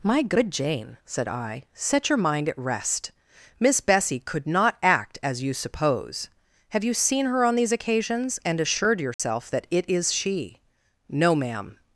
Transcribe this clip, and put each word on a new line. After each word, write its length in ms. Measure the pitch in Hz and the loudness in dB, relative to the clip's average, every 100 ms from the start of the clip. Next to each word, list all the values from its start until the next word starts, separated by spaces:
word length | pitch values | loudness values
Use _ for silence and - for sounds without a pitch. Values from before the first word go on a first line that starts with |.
"My 200 | 196 277 | 2 2
good 260 | 247 180 226 | 4 2 2
Jane," 480 | - 143 143 110 117 | -2 -2 -4 -6 -18
said 220 | - - 117 | -8 -6 -4
I, 380 | 123 113 117 - | -4 -6 -8 -14
"set 340 | - - 285 - | -8 -2 0 2
your 80 | 285 | 2
mind 320 | 165 151 151 | 2 2 -2
at 80 | - | -4
rest. 540 | 127 110 - - - _ _ - - _ | -4 -2 -2 -4 -6 _ _ -20 -20 _
Miss 220 | 247 277 | 2 2
Bessie 380 | - 196 - 127 | 4 2 2 -4
could 280 | - 160 147 | -4 -6 0
not 320 | 180 220 - | 2 2 2
act 380 | 185 151 104 - | 4 4 0 -6
as 220 | 139 123 | -4 -2
you 100 | 135 | -4
suppose. 720 | 131 123 - 151 117 - - - _ _ _ _ | -4 -8 0 0 0 -4 -10 -12 _ _ _ _
Have 140 | 214 | -2
you 120 | 226 | 0
seen 320 | 226 - 269 269 | 0 0 0 0
her 180 | 254 | 2
on 100 | 240 | 2
these 160 | 240 233 | 4 2
occasions 680 | 233 - 226 214 233 254 - | 0 0 0 0 -4 -4 -4
and 160 | 175 165 | -2 0
assured 400 | 156 - 214 214 | 0 2 2 0
yourself 520 | 135 120 127 113 - | -2 -2 -2 -2 -2
that 160 | 131 - | -4 0
it 180 | 175 180 | -2 2
is 240 | 180 170 | 0 0
she?" 520 | - 196 190 98 - _ _ _ _ - | -2 -2 -4 -6 -14 _ _ _ _ -6
"No, 280 | 139 170 | 2 4
ma'am 420 | 156 123 110 98 - _ | 4 0 -4 -8 -16 _